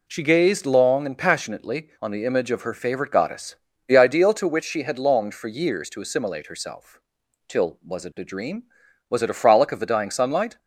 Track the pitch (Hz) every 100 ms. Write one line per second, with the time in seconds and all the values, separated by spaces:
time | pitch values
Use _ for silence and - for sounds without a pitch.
0 | _ - 147 165 180 202 143 131 127 135
1 | 147 - 185 160 - 104 - 139 160 _
2 | 110 104 117 131 120 117 117 104 120 131
3 | 143 95 80 - - - _ _ - 131
4 | 127 151 190 214 180 160 - 160 131 131
5 | 135 123 104 - 117 113 170 92 73 -
6 | 95 151 107 78 - 82 - - _ _
7 | _ _ _ _ _ 123 85 - 80 90
8 | 90 - 90 95 120 214 _ _ _ _
9 | _ 120 113 101 120 110 147 110 107 113
10 | 98 - 127 160 226 -